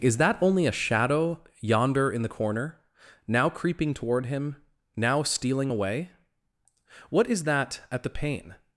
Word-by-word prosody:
Is 120 Hz, -2 st, +4 dB
that 230 Hz, -, +4 dB
only 185 Hz, -1 st, +5 dB
a -, -, +3 dB
shadow 145 Hz, +8 st, +1 dB, 0.2 s
yonder 125 Hz, +5 st, +3 dB
in 120 Hz, -1 st, -3 dB
the 115 Hz, -, -3 dB
corner, 115 Hz, +11 st, -4 dB, 0.5 s
now 125 Hz, +8 st, +4 dB
creeping 165 Hz, -3 st, -2 dB
toward 125 Hz, -1 st, -1 dB
him, 140 Hz, +2 st, -4 dB, 0.4 s
now 125 Hz, +7 st, +2 dB
stealing 135 Hz, -2 st, 0 dB
away? 115 Hz, -, -2 dB, 1.0 s
What 235 Hz, -, +4 dB
is 220 Hz, -9 st, 0 dB
that 140 Hz, -3 st, 0 dB
at 125 Hz, 0 st, -5 dB
the -, -, -3 dB
pane? 145 Hz, -4 st, -6 dB
135 Hz, 150 wpm, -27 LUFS, 120-155 Hz, 1.0 s, only